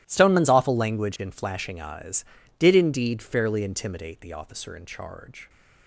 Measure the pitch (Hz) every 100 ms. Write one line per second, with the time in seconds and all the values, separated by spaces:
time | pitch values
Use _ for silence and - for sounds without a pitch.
0 | _ - 196 180 139 127 139 120 110 110
1 | 104 - 95 - 101 92 - 87 76 78
2 | 82 92 - - _ _ 165 190 170 135
3 | 120 117 - 127 110 107 101 95 104 87
4 | 82 80 85 78 80 - - 85 87 -
5 | 87 87 - - - _ _ _